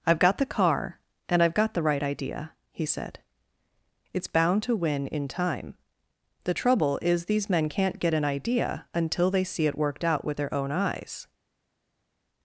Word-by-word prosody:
"I've 165 -1 +4
got 180 +3 +5
the 275 - +2
car - - +1 0.3
and 175 -1 +5
I've 170 -1 +3
got 215 +3 +2
the 170 - -1
right 150 -2 +2
idea," 145 +2 -4 0.2
he 160 - -4
said. - - -3 0.9
"It's - - -3
bound 170 +6 +3
to 240 +1 0
win 150 -7 -1
in 145 -1 -3
time. 180 +2 -3 0.7
The 180 - +1
trouble 210 - +2
is 175 0 +1
these 210 0 0
men 165 -4 +2
can't 190 +4 -1
get 170 -2 +1
an 150 -1 +1
idea 145 - -1
until 170 +2 +2
they 190 0 +2
see 165 -4 -1
it 145 - -1
worked 150 +1 -2
out 160 -3 +1
with 150 -1 -3
their 145 -1 -3
own 140 0 -1
eyes. 190 +7 -3
170 Hz, 180 wpm, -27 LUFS, 150-185 Hz, 0.9 s, got